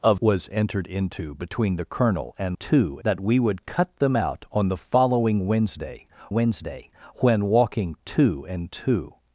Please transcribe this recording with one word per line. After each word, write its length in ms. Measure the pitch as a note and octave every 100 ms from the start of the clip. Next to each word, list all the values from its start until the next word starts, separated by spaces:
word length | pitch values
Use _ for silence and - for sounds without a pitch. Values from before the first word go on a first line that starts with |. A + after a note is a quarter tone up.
A 120 | A2+ G2+
was 300 | A2 G2 -
entered 360 | G#2+ G#2+ G2+ F2
into 480 | F#2 F#2+ - D#2+
between 420 | C#2+ F2+ - G#2 F2
the 80 |
Colonel 500 | E2+ - A#2+ F2 A#1+ -
and 180 | F#2+ F2+
two 420 | - D3 F#2+ D2+
that 160 | G#2+ F#2
we 180 | G2 B2+
would 260 | A#2 F#2
cut 300 | - - F3+ _
them 180 | C3+ B2
out 300 | E2 - -
on 160 | G#2+ F#2+
the 80 | F2+
following 680 | - B2+ B2+ B2 A2+ G#2+ F#2
Wednesday 640 | A2 A2 - C#2+ B1 _ - -
Wednesday, 580 | G#2+ A#2 G#2+ D#2 C2+ - _ - -
when 240 | B2+ G#2+
walking 500 | G2+ A2+ A#2 - F2+ D#2+
two 420 | - - C3+ C#2+ D#2
and 200 | F#2 E2+
two. 440 | - - G#2+ C2+ _ _